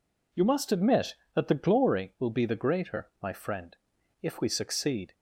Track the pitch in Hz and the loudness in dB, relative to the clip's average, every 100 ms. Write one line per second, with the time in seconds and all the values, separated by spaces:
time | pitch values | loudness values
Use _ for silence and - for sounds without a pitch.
0 | _ _ _ - 202 277 - 185 208 196 | _ _ _ 0 2 2 0 2 4 4
1 | - - _ - 147 147 - 226 240 98 | 2 -10 _ -4 0 0 4 4 4 2
2 | 95 _ 123 120 113 113 127 180 170 101 | -2 _ -2 0 0 0 0 0 -4 -8
3 | - _ 98 90 - 101 85 - _ _ | -10 _ -8 -8 -6 -8 -8 -20 _ _
4 | _ _ 170 - 120 - 107 - 147 117 | _ _ -8 -4 -4 -2 -4 -2 -2 -4
5 | 90 _ | -8 _